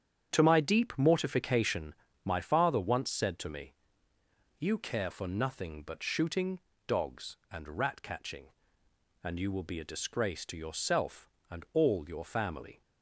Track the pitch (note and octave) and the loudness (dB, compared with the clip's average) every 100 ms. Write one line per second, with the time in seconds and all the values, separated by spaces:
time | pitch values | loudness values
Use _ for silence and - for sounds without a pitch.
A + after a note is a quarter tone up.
0 | _ _ _ - D#3+ D#3+ C#3+ G#3+ A#3 - | _ _ _ 6 8 8 6 2 2 4
1 | C#3+ E3 C#3+ B2+ - B2 A2 F2 D2+ - | 6 6 4 0 2 2 2 -2 -6 -12
2 | _ _ - F2+ - D#3 F3 B2+ F2+ B2 | _ _ -2 -2 2 4 4 2 2 0
3 | - - G#2 E2+ D#2+ D2 C#2 _ _ _ | 0 -2 -2 -4 -8 -8 -12 _ _ _
4 | _ _ _ _ _ _ E3+ A3 - A2+ | _ _ _ _ _ _ -2 -2 -2 -4
5 | F#2 - F#2 G2 C3 - F2 D2+ D2+ D#2+ | -4 -4 -4 -2 -2 -4 -8 -8 -10 -8
6 | - - E3 - F#3 F#3 _ _ - A2+ | -4 -2 0 0 -2 -6 _ _ -2 -2
7 | D2 A#1+ - - _ E2 D2 D#2+ C3+ - | -2 -8 -16 -16 _ -12 -10 -4 -4 -4
8 | - F#2 - C#2+ C#2 _ _ _ _ _ | -12 -10 -10 -14 -16 _ _ _ _ _
9 | _ _ F2+ E2+ G2 F#2+ E2+ E2 D2+ D#2 | _ _ -6 -4 -2 -4 -6 -8 -8 -8
10 | - - G#2+ - - E2 D#2+ - - E3+ | -6 -2 -2 -2 -10 -10 -8 -6 -2 0
11 | E2 - - _ _ E2+ - D#3 D3+ F#2+ | -2 -8 -20 _ _ -14 -2 2 4 2
12 | D#2 D#2+ E2 A2+ G2+ D#2+ - - _ _ | -4 -10 -4 -4 -2 -6 -12 -20 _ _